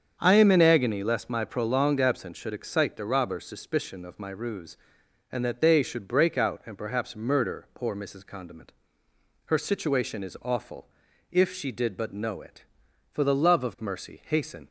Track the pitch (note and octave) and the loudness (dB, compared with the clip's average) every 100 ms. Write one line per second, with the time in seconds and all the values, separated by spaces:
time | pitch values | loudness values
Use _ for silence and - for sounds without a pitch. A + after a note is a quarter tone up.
0 | _ _ F3 G#3 G#3 F#3 E3 E3 B2 G#2 | _ _ 4 8 8 8 8 6 4 0
1 | G2+ A#2 - A#2+ A2 B2+ A#2 C3 C#3+ C#3 | 0 -2 -2 -4 -2 -2 0 2 2 2
2 | C3 - F2 D#2 A2+ G#2+ - E3 C#3+ - | 2 0 -8 -10 -8 -8 -4 -2 -2 -4
3 | G#2 C3+ A2+ F2+ - G#2 - D#3 - F#2 | -2 0 0 -4 -8 -16 -4 -4 -4 -12
4 | F2+ - G2 G2 A#2+ G#2 E2 - _ _ | -12 -10 -10 -8 -8 -8 -12 -20 _ _
5 | _ _ _ B2+ A#2+ A#2+ D#3+ D#3+ B2+ A#2+ | _ _ _ -4 -4 2 4 4 2 -6
6 | G2 B2 E3 C3+ A2 E2+ - G2+ G#2 B2 | -2 2 2 2 0 -2 -12 -10 -4 -4
7 | A2+ G#2+ A#2 C#3+ G2+ D#2+ - - A#2+ G2+ | -6 -8 -2 0 0 -4 -14 -6 -6 -6
8 | G2 G2 - G2 F2 E2 D2+ _ _ _ | -10 -14 -14 -14 -14 -16 -20 _ _ _
9 | _ _ _ _ _ D3+ - G3+ D#3+ C3+ | _ _ _ _ _ -2 0 -2 0 0
10 | A#2+ G#2+ F#2+ - B2+ B2 - C#2+ _ _ | 0 -6 -8 -8 -4 -4 -4 -16 _ _
11 | _ _ _ F3 F#3 - C#3 A2+ A#2+ F#2+ | _ _ _ 2 2 0 -8 -2 -2 -2
12 | A2 G2+ A2 F2 D2 - _ _ _ _ | -6 -4 -6 -6 -12 -20 _ _ _ _
13 | _ - C#3 C#3 E3+ E3 A#2+ - A2 F2+ | _ 0 2 4 4 4 0 -6 -8 -8
14 | - E2+ - D#3 C#3+ - - | -10 -16 -2 -2 -2 -14 -16